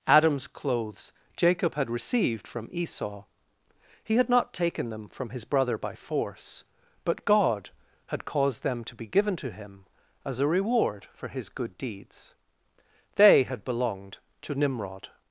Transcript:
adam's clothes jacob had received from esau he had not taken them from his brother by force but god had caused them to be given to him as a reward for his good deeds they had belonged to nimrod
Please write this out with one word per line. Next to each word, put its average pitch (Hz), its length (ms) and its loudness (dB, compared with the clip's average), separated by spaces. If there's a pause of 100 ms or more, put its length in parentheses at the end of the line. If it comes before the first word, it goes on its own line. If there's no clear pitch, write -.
adam's 151 400 6
clothes 117 640 -4 (240)
jacob 175 380 2
had 131 140 0
received 131 580 0
from 113 240 -8
esau 104 520 -6 (800)
he 220 120 0
had 240 140 4
not 247 240 2
taken 165 360 -2
them 107 220 -6
from 120 180 -6
his 117 160 -8
brother 123 320 2
by 104 180 -6
force - 680 -6 (420)
but - 200 -2
god 135 440 4 (380)
had - 180 -4
caused 139 380 0
them 123 220 -2
to - 100 -12
be 113 100 -10
given 196 320 0
to 123 140 -6
him 98 300 -12 (440)
as 127 140 -4
a 139 80 2
reward 175 680 0
for - 140 -10
his 120 220 -8
good 110 280 -6
deeds 107 560 -10 (840)
they 185 280 8
had 110 200 -4
belonged 107 540 -4 (240)
to 147 140 -6
nimrod 117 540 -2 (220)